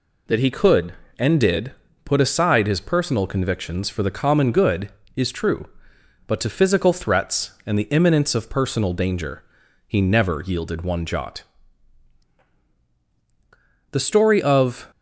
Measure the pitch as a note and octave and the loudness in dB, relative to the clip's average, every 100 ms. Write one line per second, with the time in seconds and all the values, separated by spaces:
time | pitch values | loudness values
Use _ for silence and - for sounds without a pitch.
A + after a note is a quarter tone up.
0 | _ _ - A2+ C3 - G3 A#2 E2+ - | _ _ -4 0 0 2 4 4 2 -14
1 | - - B2+ D#3+ G#2 E2+ B2+ - _ _ | -20 -2 2 4 2 0 -6 -16 _ _
2 | - C#3 C3 - F3 B2+ G#2 G2 - F3 | -4 0 0 0 2 2 2 -2 -2 -4
3 | E3+ A#2 F#2 F#2+ F#2 F2+ - F2 - - | -2 -2 -2 -2 -2 -4 -6 -8 -6 -4
4 | G2 - C#3+ D3+ C3 C#3+ F3 F2 G2+ - | -4 -2 0 2 2 2 0 -2 -8 -14
5 | - - B2+ - G#3+ - - - - _ | -12 -6 -6 -2 -4 -4 -8 -20 -20 _
6 | _ _ - A2 A2 - F#3+ G3 F3+ E3+ | _ _ -6 -4 -4 0 2 4 2 0
7 | - F#2+ - - - _ - G#2 G#2+ D3+ | 0 0 0 -8 -8 _ -4 -2 0 2
8 | F3 D#3 D3 A2+ - C#3 C3 - G2 F2+ | 4 2 0 -4 -4 -4 -2 -2 -2 -2
9 | F#2 F2+ D2+ C#2+ _ _ _ _ _ G#2 | -2 -2 -6 -12 _ _ _ _ _ 0
10 | F#2+ A2 F#2 D2+ D#2+ F2 E2 E2 F2+ F2 | 2 2 0 -4 -4 -4 -4 -6 -4 -4
11 | E2+ E2 - - _ _ - _ _ _ | -4 -6 -6 -14 _ _ -20 _ _ _
12 | _ _ _ _ _ _ _ _ _ _ | _ _ _ _ _ _ _ _ _ _
13 | _ _ _ _ _ _ _ _ _ C#3 | _ _ _ _ _ _ _ _ _ -6
14 | - G#3+ A3 G#3 C#3+ C#3 C3 A#2 - _ | 0 2 4 4 4 4 2 -2 -18 _